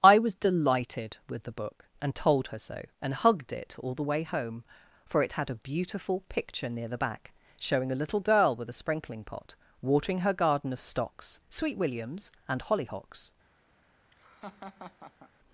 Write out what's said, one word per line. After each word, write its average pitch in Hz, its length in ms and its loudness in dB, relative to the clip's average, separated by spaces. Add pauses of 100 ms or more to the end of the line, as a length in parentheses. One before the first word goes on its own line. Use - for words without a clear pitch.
I 196 140 12
was 226 160 2
delighted 131 840 2 (120)
with 123 140 -6
the 123 80 -10
book, - 340 -10 (160)
and 143 140 -4
told 143 320 4
her 110 100 -10
so, - 240 -6 (220)
and 139 100 -2
hugged 170 400 2
it - 240 -10
all 127 160 -4
the 135 80 -4
way 147 220 0
home; 117 400 -4 (420)
for - 160 2
it - 120 0
had 143 180 -4
a 117 160 -8
beautiful 185 600 -2
picture - 440 -4
near 117 160 -6
the 117 100 -6
back, - 360 -6 (260)
showing 131 320 0
a 131 80 -2
little 151 200 -2
girl 196 360 4
with 117 120 -8
a 120 120 -6
sprinkling 135 440 -6
pot, - 320 -14 (240)
watering 143 420 0
her 196 120 2
garden 147 400 0
of 127 80 -6
stocks, - 680 -4
sweet - 280 -2
williams, 135 540 -4 (160)
and 127 160 -4
hollyhocks. - 720 -4 (2250)